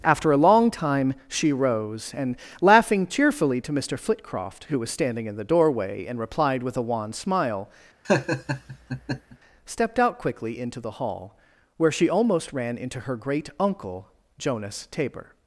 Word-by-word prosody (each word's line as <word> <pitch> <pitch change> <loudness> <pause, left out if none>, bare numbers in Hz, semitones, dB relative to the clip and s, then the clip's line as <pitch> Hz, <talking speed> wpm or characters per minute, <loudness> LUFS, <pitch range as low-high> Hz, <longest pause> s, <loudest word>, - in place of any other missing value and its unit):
After 155 0 +4
a 140 - +5
long 215 +9 +8
time 140 -7 0
she 155 +1 +1
rose, 110 -5 -1
and 130 -3 -3 0.2
laughing 210 0 +7
cheerfully 255 - +2
to 150 - -9
Mister 140 -2 -2
Flitcroft, 220 +1 -5
who 140 -4 -2
was 115 -1 -6
standing 115 -3 -2
in 105 - -8
the 110 - -7
doorway 155 - +2
and 125 0 -7
replied 130 +3 0
with 130 -1 -5
a 125 - 0
wan 115 -2 -4
smile, 110 - -2 2.0
stepped 230 +1 -2
out 245 -1 +4
quickly 115 -1 -5
into 125 0 -8
the 115 -3 -9
hall, - - -8 0.4
where 160 -1 +4
she 170 +3 +3
almost 185 -4 +1
ran 120 -3 -4
into 125 +1 -9
her 130 -2 -6
great 140 +6 -4
uncle, 100 - -3 0.3
Jonas 105 -8 -5
Tabor. - - -6
135 Hz, 155 wpm, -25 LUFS, 115-170 Hz, 2.0 s, long